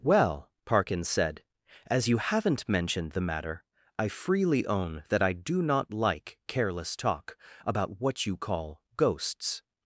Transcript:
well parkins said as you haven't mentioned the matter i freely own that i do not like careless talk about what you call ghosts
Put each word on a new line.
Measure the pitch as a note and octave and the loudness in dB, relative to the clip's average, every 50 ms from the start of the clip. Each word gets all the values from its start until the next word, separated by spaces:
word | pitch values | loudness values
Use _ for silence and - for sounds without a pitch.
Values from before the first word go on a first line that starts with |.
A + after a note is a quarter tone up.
| B2+ | 4
well | C#3 F#3+ G#3+ C#3 F2+ D2+ C#2+ - _ _ _ _ | 6 6 6 6 4 2 -4 -8 _ _ _ _
parkins | - A#2 G2+ F#2+ - G2 F2 E2+ | 2 4 4 4 2 -2 -2 -2
said | - - G2 E2+ D#2 D2+ - _ _ _ _ _ _ - - _ | 0 0 2 0 0 -2 -8 _ _ _ _ _ _ -20 -20 _
as | - A#2 B2+ A2 | -2 0 0 4
you | A2+ A#2 | 2 2
haven't | A2 - - G#3+ A3 G#3+ G#3 D3 - - | 2 2 0 0 0 2 2 0 0 0
mentioned | - G#2 F2+ F2 E2 - F#2 E2 D#2 | 0 0 0 0 0 -2 -2 -4 -2
the | - F#2 | -2 -2
matter | F#2 F2 D#2+ D#2 D#2 D#2+ D#2+ F2 _ _ _ _ _ _ _ - | -2 0 -2 -4 -4 -6 -8 -8 _ _ _ _ _ _ _ -4
i | A2 | -4
freely | G#2 - - - - F#3 G3 F#3+ F3 D3+ B2+ - | -2 -4 -4 0 0 2 2 4 2 2 2 2
own | - G#2+ G2 F#2 E2 D#2+ D#2 - _ | 2 0 0 0 -2 -4 -8 -4 _
that | G#2+ G2+ | 0 2
i | G2 F#2 F#2 | 2 2 0
do | F2 F2 - F3 F#3 | -2 -4 -2 -2 0
not | E3+ D3+ C#3 C#3 - _ G#2+ | 2 2 0 0 0 _ -4
like | G#2+ A2+ G#2 E2 D2+ _ - - _ _ | 0 0 0 0 -2 _ -18 -20 _ _
careless | - - C3 A#2 G2 F2 F2 E2 - - | -6 -2 0 0 0 -2 -4 -6 -6 -6
talk | - - A#2+ E2+ D2+ _ - - _ - - - - - | -2 -2 -2 -2 -2 _ -18 -20 _ -20 -20 -20 -6 -6
about | G#2+ G#2 G#2+ F#2+ - G#2 F#2 | -2 0 0 -2 -2 -4 -4
what | A#2+ C3+ C3 - - | -2 -2 -2 -2 -4
you | G#2 F#2 | -4 -4
call | F2 - - G2 E2+ D#2+ D#2 D2+ _ _ _ _ | -4 -4 -4 -4 -4 -4 -8 -12 _ _ _ _
ghosts | - D3+ B2 E2 C2+ - - - _ - - - - _ _ _ _ _ | 2 2 2 2 0 -4 -4 -4 _ -4 -4 -4 -6 _ _ _ _ _